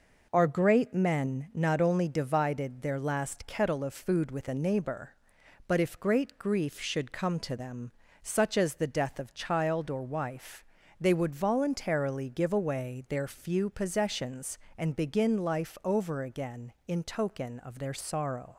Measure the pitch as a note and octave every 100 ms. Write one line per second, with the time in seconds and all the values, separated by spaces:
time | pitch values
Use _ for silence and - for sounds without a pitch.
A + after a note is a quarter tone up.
0 | _ _ _ F3 E3+ D#3+ F#3+ A3 A#3+ F3+
1 | F#3 D#3 C3+ C3 D3 E3 D#3+ D#3 E3+ F3+
2 | E3+ D3 C3 D#3 D3 C#3+ C3+ B2+ C#3+ C#3
3 | C#3+ C#3+ C#3 - - - G3+ D3 C#3 -
4 | - F3+ C#3+ C3+ C3+ C3 E3+ G#3 D3+ A#2+
5 | - _ _ _ - - - F3 D#3+ -
6 | G3 A#3 C#4+ _ G3+ G3+ D3 - - D#3+
7 | C#3 - F#3 E3+ - B2 B2+ B2 B2 _
8 | - - - - G#3+ G#3+ E3+ - D3+ D3+
9 | C3+ - C3 - - E3 D#3+ D#3+ D3+ C3+
10 | B2+ D#3 C3 C3 - - - _ - -
11 | F#3 E3+ E3 C#3+ G3 A#3+ C#4+ C4+ - D#3
12 | C#3 C3+ C3 A#2+ F3 G#3 E3 C3+ B2+ B2+
13 | B2+ C#3+ C#3 - - F3+ G3+ - F#3+ G#3
14 | G#3 - B2+ C3 C3+ - - - D#3+ D3
15 | D3+ G#3 A3+ A3 F3 D#3+ D#3+ - F#3 G#3
16 | F3 C#3+ C3 C3 B2+ A#2+ A#2+ _ - F3
17 | E3 - G#3 - B2 A#2+ C3+ B2 C#3 C3+
18 | - D#3 D3 B2 C3